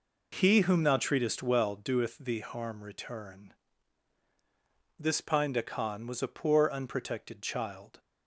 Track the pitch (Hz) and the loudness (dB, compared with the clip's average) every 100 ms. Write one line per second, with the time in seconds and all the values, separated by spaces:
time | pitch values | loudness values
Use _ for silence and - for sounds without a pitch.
0 | _ _ _ - 190 214 180 175 156 135 | _ _ _ 2 6 6 6 4 4 2
1 | - 139 117 - 127 123 107 104 104 127 | 2 0 0 -2 2 2 2 -2 0 0
2 | 117 - 123 113 - 120 117 107 104 101 | 0 -4 -4 -4 -4 -8 -6 -8 -12 -14
3 | - 117 101 95 101 _ _ _ _ _ | -10 -10 -10 -16 -20 _ _ _ _ _
4 | _ _ _ _ _ _ _ _ _ _ | _ _ _ _ _ _ _ _ _ _
5 | 151 - - 151 147 123 - - 110 104 | -2 -2 0 0 2 -2 -2 -4 -4 -4
6 | 117 127 127 - 156 151 151 139 131 131 | -8 -6 -6 -4 2 4 4 0 -6 -6
7 | - 113 - 101 - 127 110 95 104 - | -6 -8 -8 -10 -6 -6 -6 -8 -18 -20
8 | _ _ | _ _